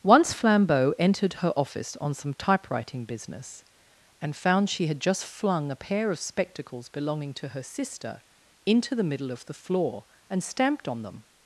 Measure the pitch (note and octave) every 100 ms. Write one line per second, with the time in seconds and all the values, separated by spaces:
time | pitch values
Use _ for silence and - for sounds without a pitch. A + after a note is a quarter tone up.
0 | F#3+ C4 E4+ - A3+ G#3 F#3+ C#3 C3 -
1 | F3+ G3 F#3+ - F3 - C#3 - - -
2 | D3 C#3+ D3 C3+ - F#3+ - B2 A2 B2+
3 | A2+ A#2 - D2+ - - _ _ _ _
4 | _ _ - C#3+ F#3 F#3+ G3+ - D#3+ D3
5 | F3+ F#3+ - - G3+ F3 C#3+ C3 - G3+
6 | A3 E3 - - F3+ - C3+ B2 A#2+ D3
7 | D3 D3+ C#3+ C3+ C#3+ C3+ B2+ - C#4 -
8 | A#2 - _ _ _ _ - A#3 - A#3+
9 | F3 C3+ C3+ B2 - - - F#3 D3+ G#2
10 | - _ _ F#3+ - - C4 D4 - A#2
11 | G#2+ A2+ - _